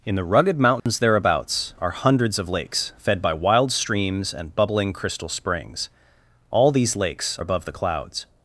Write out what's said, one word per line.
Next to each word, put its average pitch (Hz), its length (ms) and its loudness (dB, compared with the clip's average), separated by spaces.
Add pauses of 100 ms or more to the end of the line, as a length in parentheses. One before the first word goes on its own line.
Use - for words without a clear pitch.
In 104 120 -2
the 92 80 0
rugged 147 360 4
mountains 120 380 2
thereabouts 98 800 2
are 90 140 -4
hundreds 120 480 2
of 87 100 -6
lakes - 500 -4
fed 95 240 0
by 82 120 0
wild 104 360 4
streams 98 640 -2
and 80 220 -12
bubbling 104 380 0
crystal - 340 -8
springs. 76 640 -6 (640)
All 131 200 4
these 127 240 0
lakes 95 420 -4
above 87 280 -4
the 80 120 -10
clouds. 82 480 -6 (180)